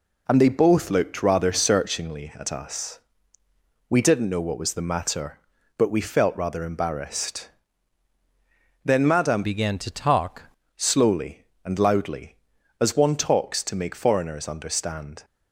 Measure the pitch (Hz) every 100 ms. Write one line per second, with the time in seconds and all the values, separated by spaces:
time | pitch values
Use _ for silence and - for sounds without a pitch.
0 | _ _ - 131 131 - 165 175 - 95
1 | 85 - 127 95 90 90 - 101 - -
2 | 82 76 76 - - 69 - - - -
3 | _ _ _ _ _ _ _ _ _ 123
4 | 117 143 107 90 85 65 80 - 85 85
5 | - 85 71 - _ _ _ - 110 110
6 | 98 - 101 - 85 82 82 82 85 73
7 | 69 - - - - _ _ _ _ _
8 | _ _ _ _ _ _ _ _ - 131
9 | 139 170 156 110 104 101 107 98 - -
10 | 147 127 87 - - _ _ _ - 139
11 | 117 87 71 - _ _ 92 92 101 104
12 | 98 69 71 _ _ _ _ _ 113 -
13 | 147 147 - 123 - - - 95 87 -
14 | 123 101 82 76 - 80 80 - 85 80
15 | 73 76 _ _ _